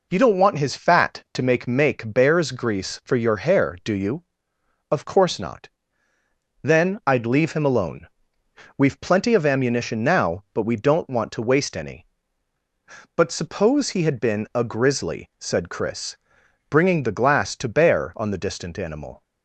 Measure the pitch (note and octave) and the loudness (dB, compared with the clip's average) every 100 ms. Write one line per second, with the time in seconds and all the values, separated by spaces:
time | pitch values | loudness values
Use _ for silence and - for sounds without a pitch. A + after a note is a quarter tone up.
0 | _ F3+ B3+ F#3 G3+ C#3+ C#3 - - F3 | _ 2 4 6 2 2 -4 -2 2 4
1 | G2 - _ - B2+ B2 - B2 D3 - | 2 -4 _ -4 0 0 0 0 0 0
2 | A2 G#2+ C3+ E3+ C#3 B2+ A#2+ G2 - - | -2 2 4 4 -2 -4 -4 -2 -6 -12
3 | - C3 A2+ G#2 C3 F#3+ D#2 F#2 - G2+ | -2 0 0 0 2 2 0 -4 -4 -2
4 | G2 D#3 _ _ _ _ _ _ _ D3+ | -2 -4 _ _ _ _ _ _ _ -4
5 | - - F3+ - D#2+ - - _ _ _ | 0 2 2 0 -10 -12 -20 _ _ _
6 | _ _ _ _ _ _ B2 D#3+ F3+ G3+ | _ _ _ _ _ _ 2 2 2 -2
7 | - B2+ A2+ C3+ D#3+ D#3+ C#3+ B2 E2+ B1 | 0 0 2 0 0 0 0 0 -2 -8
8 | - _ _ _ _ _ - - C#3 - | -20 _ _ _ _ _ -20 0 0 0
9 | - F#3 A3 A3 D3 C3+ B2 A#2+ - A2+ | 0 2 4 2 2 0 0 -2 -2 -2
10 | A#2+ F3+ F#2+ F2+ _ - G#2+ A#2 C#3+ D#3+ | 0 2 0 -4 _ -4 -2 0 0 0
11 | - B2 G#2+ - A2+ C#3 - F2+ D2 C2+ | -2 -4 -4 -6 0 0 0 -8 -10 -14
12 | _ _ _ _ _ _ _ _ _ - | _ _ _ _ _ _ _ _ _ -20
13 | _ - E3 - D#3+ - G#3 C#4+ A#3+ G3 | _ -2 0 -2 -10 0 2 2 0 -2
14 | D#3+ C3 A#2+ G#2 A2 A#2+ A#2+ A2 C3 C3+ | -2 0 -2 -2 -4 -4 -4 0 0 0
15 | E2+ - - _ - G#2 E2+ - D2+ - | -6 -8 -12 _ -4 -4 -4 -6 -8 -8
16 | - - _ _ _ _ _ D3 F#3 E3+ | -14 -16 _ _ _ _ _ 2 4 2
17 | A#2 F#2+ B2+ C#3 G2 - A#2+ C#3+ E3 F#2 | -2 0 2 2 -2 -6 -2 2 4 4
18 | C2+ - G#2+ F#2+ F#2+ - F2+ F2 E2+ D2+ | -2 -6 -4 -4 -6 -8 -10 -8 -10 -10
19 | C2+ - _ _ | -14 -18 _ _